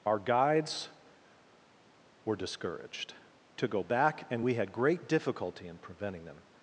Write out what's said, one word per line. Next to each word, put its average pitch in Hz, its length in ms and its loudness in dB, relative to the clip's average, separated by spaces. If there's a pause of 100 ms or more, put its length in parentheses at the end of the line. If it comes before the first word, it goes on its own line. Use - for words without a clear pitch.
Our 107 140 4
guides 139 680 2 (1400)
were 110 100 2
discouraged; - 760 -8 (440)
to 131 100 0
go 101 160 0
back, 131 460 2
and 117 160 0
we 123 100 2
had 98 180 0
great 147 360 2
difficulty 104 600 -2
in 85 100 -12
preventing 92 460 -8
them. 76 180 -16 (200)